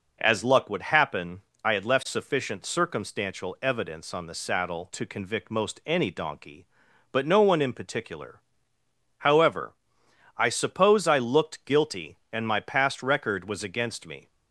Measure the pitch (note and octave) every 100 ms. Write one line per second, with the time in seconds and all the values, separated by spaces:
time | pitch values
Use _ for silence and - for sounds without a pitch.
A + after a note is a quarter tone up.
0 | _ _ A2 A2 A#2+ C3 - G2 - D#3
1 | C#3+ G2 F2 F#2 _ _ A2 G#2 G#2 C3
2 | - A2+ - C#3 - G2 - E3+ E3+ A#2+
3 | G2+ - G2 - F#2 - C3 A#2 F2 D#2+
4 | - F#2 E2 E2 - G2 F2 E2+ F#2 -
5 | A#2 G#2 F#2 G#2+ _ A2 G2+ - - F3
6 | A#2 E2 D#2+ D2 D#2 D2 _ _ _ _
7 | _ C3 C#3 G3+ G3+ E3 C3+ G#2+ F#2+ A#2+
8 | - D#2+ C2 - _ _ _ _ _ _
9 | _ _ D3 D3+ D#3+ - A1+ _ _ _
10 | _ _ _ - A#2 - B2 - G3 G#3
11 | E3 D3 A#2 C#3+ D#3 - - C#3+ D3+ F#2+
12 | D2+ - _ A2+ A2+ G#2 - C#3 C3+ -
13 | B2+ C#3 A#2 G2 G2 F#2+ G#2 G2+ A#2+ -
14 | E2 C#2 _ _ _